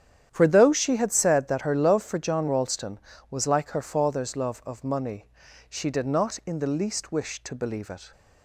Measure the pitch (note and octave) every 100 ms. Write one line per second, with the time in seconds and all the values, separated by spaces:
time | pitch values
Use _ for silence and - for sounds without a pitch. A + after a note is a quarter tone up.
0 | _ _ _ - E3 F#3+ C4 D4+ - A#3+
1 | A3+ - F#3 D3 C#3 C3+ D3+ C#3+ D#3 G#3
2 | - E3+ D#3+ D#3+ D3+ C3+ B2+ - A2 G2+
3 | - - _ C3+ C#3+ D3 - D3+ - D#3
4 | D3 C#3 B2+ C#3 B2+ A#2 - A#2+ C3 C#3
5 | B2+ G2+ - _ - - _ - D3+ C3+
6 | B2+ D3 G#3+ - - E3 C#3 D3+ G#3 -
7 | - D#3+ - - - B2 A#2+ A2 G#2 F#2
8 | - _ _ _